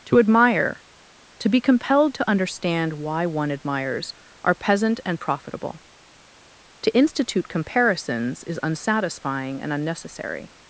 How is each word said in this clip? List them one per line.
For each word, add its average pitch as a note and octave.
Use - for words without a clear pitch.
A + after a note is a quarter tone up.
To A#3+
admire, A3+
to A3
be A#3+
compelled C#4
to -
understand E3+
why D3+
one D3+
admires, C3+
are F3+
peasant A3
and E3+
profitable. -
To -
institute B3+
comparisons D#3+
is E3
unsatisfying D3+
and D3+
unnecessary. D3